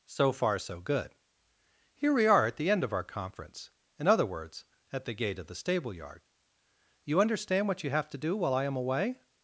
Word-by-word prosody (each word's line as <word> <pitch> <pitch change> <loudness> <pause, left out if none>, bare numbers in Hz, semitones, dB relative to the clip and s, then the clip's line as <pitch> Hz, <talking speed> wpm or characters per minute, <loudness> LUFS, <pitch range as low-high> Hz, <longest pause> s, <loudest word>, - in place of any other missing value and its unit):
So 135 -1 +2
far 110 -6 +1
so 90 -2 -9
good. 140 +10 -2 0.8
Here 290 0 +2
we 225 -5 +5
are 210 -2 +8
at - - -3
the 160 +4 0
end 210 -3 +4
of - - -3
our - - -1
conference 95 -1 -10 0.3
in - - -3
other - - +7
words, 80 -1 -9 0.3
at 135 -1 -6
the 120 - -4
gate 105 -3 -3
of 95 - -10
the 90 - -14
stable 160 - -2
yard. 85 -3 -14 0.8
You 155 +7 +3
understand 210 -2 +1
what 190 -2 -2
you 145 - -3
have 150 +1 0
to - - -9
do 160 +5 -2
while 175 -10 +1
I 130 +1 +1
am 140 -1 -2
away?" 155 - -1
140 Hz, 215 wpm, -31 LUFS, -, 0.8 s, are